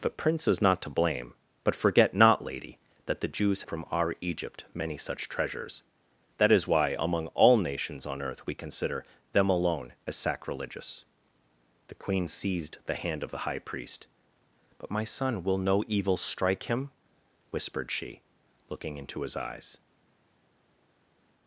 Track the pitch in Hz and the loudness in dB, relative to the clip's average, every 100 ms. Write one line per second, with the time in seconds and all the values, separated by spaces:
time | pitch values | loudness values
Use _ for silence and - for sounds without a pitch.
0 | 82 - 160 165 - 90 101 92 - 69 | -2 0 0 2 2 6 6 4 0 2
1 | 85 67 60 - _ _ - - 104 107 | 2 0 -8 -16 _ _ -2 2 4 6
2 | 110 95 113 107 67 67 - - _ _ | 4 4 2 0 -2 -10 -12 -16 _ _
3 | - 78 82 - 101 98 - 82 80 85 | -6 -4 -4 -2 0 0 -4 -8 -4 -2
4 | 85 - 90 80 - - - 85 82 73 | 0 -2 -6 -4 -8 -10 -14 -6 -6 -4
5 | - 69 - - 76 60 55 - _ _ | -6 -6 -6 -4 -4 -4 -10 -12 _ _
6 | _ _ _ - 107 107 90 82 73 69 | _ _ _ 2 6 6 6 2 4 0
7 | 85 85 80 - 113 120 80 69 - 71 | 0 0 -2 6 8 8 4 -4 -6 -8
8 | 73 69 67 65 - 71 80 - 80 69 | -6 -4 -6 -6 -6 -6 -6 -4 -2 -4
9 | - _ _ 101 98 90 87 80 64 - | -8 _ _ 4 4 4 2 0 -4 -10
10 | - - 82 69 - 67 65 - - - | -6 -2 -2 -2 -6 -6 -8 -10 -12 -14
11 | - _ _ _ _ _ _ _ - - | -16 _ _ _ _ _ _ _ -20 -10
12 | - 95 87 - 101 90 76 - - 71 | -2 0 0 -2 -2 -2 -4 -10 -6 -4
13 | 87 78 71 67 - 69 - 69 62 - | -4 -4 -4 -4 -4 -4 -6 -10 -8 -12
14 | - _ _ _ _ _ _ _ - 104 | -16 _ _ _ _ _ _ _ -4 -4
15 | 110 - 131 107 90 95 95 98 - 104 | -2 -2 -2 0 0 2 4 2 2 0
16 | 98 90 - - 92 95 - 120 139 _ | 2 0 -2 0 2 0 0 -2 -4 _
17 | _ _ _ _ _ 80 - - 64 - | _ _ _ _ _ -4 -2 -4 -4 -6
18 | 62 - _ _ _ _ _ - 80 73 | -6 -12 _ _ _ _ _ -8 -6 -8
19 | 69 - 69 - 60 57 - - _ _ | -8 -6 -4 -4 -6 -8 -12 -14 _ _
20 | _ _ _ _ _ _ _ _ _ _ | _ _ _ _ _ _ _ _ _ _
21 | _ _ _ _ | _ _ _ _